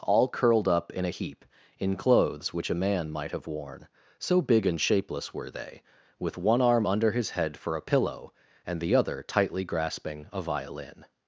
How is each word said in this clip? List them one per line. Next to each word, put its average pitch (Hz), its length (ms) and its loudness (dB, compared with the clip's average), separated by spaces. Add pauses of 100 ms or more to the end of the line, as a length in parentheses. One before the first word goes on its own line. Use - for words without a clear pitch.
All 113 260 4
curled 113 400 2
up 85 240 0
in 92 140 -2
a 90 60 0
heap, 85 360 -8 (340)
in 95 180 0
clothes 85 560 2
which 85 180 -4
a 87 100 0
man 92 300 0
might 73 220 -6
have 80 140 -8
worn, 73 420 -8 (300)
so 180 220 2
big 113 240 4
and 87 160 2
shapeless 98 540 0
were 65 160 -6
they, - 320 -12 (360)
with 87 180 -4
one 107 240 2
arm 120 260 4
under 107 240 2
his 110 200 -2
head 78 260 -2
for 80 200 -4
a 78 60 -6
pillow, 73 500 -2 (320)
and 85 160 -4
the 87 140 2
other 71 280 0
tightly 95 420 0
grasping 78 680 -6
a 98 80 -4
violin. 71 640 -6 (240)